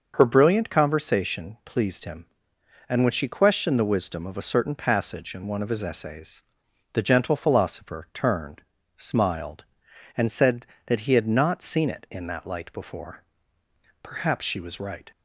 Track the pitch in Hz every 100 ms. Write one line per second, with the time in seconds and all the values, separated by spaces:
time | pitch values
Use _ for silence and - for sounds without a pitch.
0 | _ - 123 131 156 202 - 165 147 151
1 | - 104 90 - 85 110 - - 104 -
2 | - 82 - _ _ _ _ _ _ 123
3 | 123 - 135 - 202 - - 127 104 98
4 | - 85 87 98 - 123 131 147 - 104
5 | - 82 - 92 101 101 104 110 92 82
6 | - 78 80 - _ _ _ _ _ -
7 | - 127 - 151 156 123 92 - - 80
8 | - - 127 87 71 73 _ _ _ _
9 | - 120 98 80 76 78 - _ _ -
10 | - - 117 - 131 120 - _ - 117
11 | 113 127 110 113 156 180 - 160 151 -
12 | - 92 87 82 87 87 87 - - 82
13 | 76 - _ _ _ _ _ _ _ _
14 | - - 165 135 - 101 85 - 101 90
15 | - _